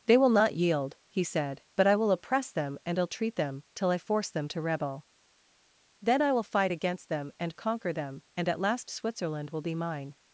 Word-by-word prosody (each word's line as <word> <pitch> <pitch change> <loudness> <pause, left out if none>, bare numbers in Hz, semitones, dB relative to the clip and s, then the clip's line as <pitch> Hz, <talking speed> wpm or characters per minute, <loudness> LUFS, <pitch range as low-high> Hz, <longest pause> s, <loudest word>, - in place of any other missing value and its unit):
"They 230 +1 +9
will 265 0 +7
not 220 -1 +6
yield," 155 -5 +1
he 185 - -1
said, 145 -5 -3
"but 190 0 +6
I 200 - +8
will 215 -1 +3
oppress 255 +9 +1
them 140 -3 -3
and 175 +1 -2
ill 180 -1 +2
treat 225 +5 -3
them 140 -1 -3
till 185 -2 +1
I 180 - +3
force 215 +3 -1
them 150 -3 -3
to 165 +1 -4
rebel. 150 -3 -3 0.9
Then 250 +5 +4
I 285 -2 +4
will 240 -3 +2
fight 195 -3 +2
against 180 +2 -3
them 145 -3 -3
and 170 -1 -5
conquer 220 -5 -2
them, 140 -4 -7
and 175 0 -2
at 170 0 +1
last 215 +6 0
Switzerland 160 -10 -4
will 155 -1 -5
be 165 +1 -3
mine." 155 -4 -5
175 Hz, 215 wpm, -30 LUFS, 155-215 Hz, 0.9 s, They